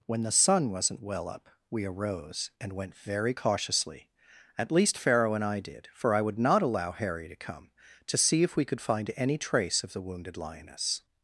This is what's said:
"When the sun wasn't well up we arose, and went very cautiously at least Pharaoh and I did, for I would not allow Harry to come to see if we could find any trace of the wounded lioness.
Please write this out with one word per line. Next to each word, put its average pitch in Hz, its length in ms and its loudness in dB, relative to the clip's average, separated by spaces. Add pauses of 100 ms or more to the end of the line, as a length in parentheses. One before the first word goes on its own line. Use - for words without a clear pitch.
"When 113 180 -2
the 110 80 -2
sun 170 400 4
wasn't 92 300 -2
well 95 280 -4
up - 200 -14 (200)
we 110 160 -2
arose, 92 720 -4
and 98 140 -8
went 95 220 -8
very 107 380 -2
cautiously - 760 -2 (500)
at 113 120 -2
least 196 260 4
Pharaoh 117 360 4
and 107 80 0
I 104 200 -2
did, - 320 -14
for 113 200 2
I 107 60 4
would 107 180 0
not 151 240 4
allow 95 300 0
Harry 82 380 -4
to 80 60 -14
come - 360 -12 (360)
to 127 100 -2
see 160 260 4
if - 140 0
we 147 80 2
could - 160 -4
find 107 340 0
any 139 220 0
trace - 460 0
of - 100 -14
the 98 80 -6
wounded 90 340 -10
lioness. 78 680 -8 (220)